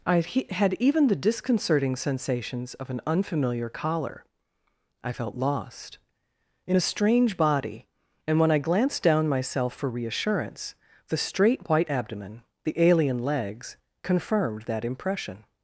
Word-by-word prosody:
I 175 Hz, -1 st, +4 dB, 0.3 s
had 190 Hz, 0 st, +2 dB
even 285 Hz, +4 st, +5 dB
the 205 Hz, -, +3 dB
disconcerting 190 Hz, -, +1 dB
sensations 125 Hz, -2 st, -4 dB
of 135 Hz, -, -11 dB
an 125 Hz, -1 st, -5 dB
unfamiliar 145 Hz, -, -1 dB
collar. 155 Hz, +5 st, -4 dB, 0.8 s
I 125 Hz, -, -3 dB
felt 120 Hz, -2 st, -6 dB
lost, 140 Hz, +3 st, -4 dB, 0.7 s
in 185 Hz, 0 st, +3 dB
a 185 Hz, -, +5 dB
strange 220 Hz, +4 st, +3 dB
body, 140 Hz, -, 0 dB, 0.4 s
and 155 Hz, 0 st, +3 dB
when 160 Hz, 0 st, +5 dB
I 155 Hz, -, +4 dB
glanced 190 Hz, -, +1 dB
down 155 Hz, -2 st, +4 dB
myself 130 Hz, -2 st, -1 dB
for 140 Hz, -, -4 dB
reassurance, 120 Hz, -, -3 dB, 0.3 s
the -, -, -2 dB
straight 215 Hz, +7 st, +2 dB
white 160 Hz, -1 st, +2 dB
abdomen, 110 Hz, -4 st, -5 dB, 0.2 s
the 155 Hz, -, -1 dB
alien 160 Hz, -7 st, +4 dB
legs 120 Hz, -5 st, -4 dB, 0.3 s
confirmed 180 Hz, -, 0 dB
that 115 Hz, -1 st, -4 dB
impression. 125 Hz, -, -5 dB
150 Hz, 135 wpm, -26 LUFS, 125-185 Hz, 0.8 s, even